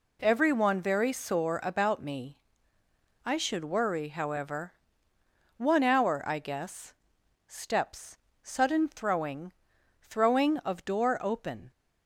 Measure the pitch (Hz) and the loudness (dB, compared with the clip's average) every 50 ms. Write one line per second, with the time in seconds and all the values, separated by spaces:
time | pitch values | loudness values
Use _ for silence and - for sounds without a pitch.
0 | _ _ _ _ - 214 226 226 311 311 285 226 214 202 196 190 175 196 190 202 | _ _ _ _ 2 2 4 4 4 2 4 4 2 2 2 2 0 0 2 2
1 | 226 262 254 - - - 196 170 160 160 165 - - 180 180 202 202 214 214 - | 2 0 -2 -4 -4 -2 0 0 2 0 -2 -2 -4 -4 -2 0 0 0 0 -2
2 | - 147 143 135 123 139 147 _ _ _ _ _ _ _ _ _ _ _ _ _ | -4 -8 -8 -8 -10 -12 -14 _ _ _ _ _ _ _ _ _ _ _ _ _
3 | _ _ _ _ _ 233 277 320 - - - 175 156 151 170 214 240 214 175 160 | _ _ _ _ _ -4 -4 -2 -2 -4 -4 -4 -4 -2 -2 0 0 0 -2 -2
4 | 151 151 147 170 156 147 147 147 143 143 147 147 170 180 _ _ _ _ _ _ | -4 -6 -6 -6 -4 -4 -4 -6 -6 -6 -6 -8 -8 -10 _ _ _ _ _ _
5 | _ _ _ _ _ _ _ _ _ _ _ - 233 285 330 311 262 254 254 269 | _ _ _ _ _ _ _ _ _ _ _ -2 0 2 4 4 4 4 4 4
6 | 247 185 151 139 - - 156 151 143 - 143 139 160 185 - - - - _ _ | 4 2 0 0 -2 -4 -6 -4 -4 -6 -6 -6 -6 -10 -12 -16 -18 -20 _ _
7 | _ _ _ _ _ _ _ _ _ _ - - - - 226 196 143 - - - | _ _ _ _ _ _ _ _ _ _ -16 -16 -6 0 0 0 0 0 -8 -20
8 | - - - _ _ _ _ _ _ - - - 262 269 311 320 320 294 - - | -20 -20 -20 _ _ _ _ _ _ -10 0 0 2 2 4 0 0 0 -4 -4
9 | 220 208 185 170 156 147 135 143 165 180 _ _ _ _ _ _ _ _ _ _ | 0 0 0 0 0 -4 -6 -8 -12 -14 _ _ _ _ _ _ _ _ _ _
10 | _ _ - 220 220 233 247 262 285 294 311 285 - 185 185 175 _ - 196 208 | _ _ 0 4 4 6 6 6 4 4 2 2 0 -4 -4 -4 _ -4 0 0
11 | 233 254 247 - - 196 226 220 - 170 123 110 123 127 _ _ _ _ _ _ | 2 0 0 0 -2 -4 -4 -4 -6 -8 -8 -8 -12 -18 _ _ _ _ _ _
12 | _ | _